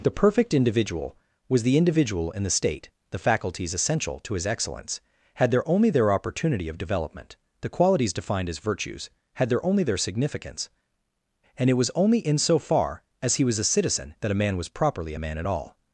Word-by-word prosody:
The - - +3
perfect 210 -2 +3
individual 115 - +1 0.3
was 130 -2 +3
the 125 +5 +4
individual 150 - +2
in 100 - -7
the 95 - -2
state; - - 0 0.2
the - - -6
faculties - - -1
essential - - 0
to - - -7
his - - -3
excellence - - -4 0.4
had 125 -2 +2
there 125 - +2
only 210 +8 +4
their 105 - +4
opportunity 100 - -1
of 80 +1 -9
development; - - -6 0.2
the - - -6
qualities 175 - +3
defined 95 0 -4
as 85 - -6
virtues - - -5 0.2
had 130 -2 0
there 125 - +1
only 190 +2 +2
their - - -1
significance; 130 +9 -3 0.8
and 130 0 +2
it 130 - +4
was 125 -2 +2
only 205 +8 +4
in 150 -8 0
so 165 +2 +5
far - - -1 0.2
as 125 -5 +3
he 140 - +2
was 120 -4 +1
a 110 - +3
citizen 75 - 0
that 110 - -2
a 100 +1 0
man 100 -2 0
was 85 -1 -6
properly 90 - -2
a 75 - -8
man 80 0 -7
at 80 - -6
all. 95 -8 -4
125 Hz, 200 wpm, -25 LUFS, 95-160 Hz, 0.8 s, so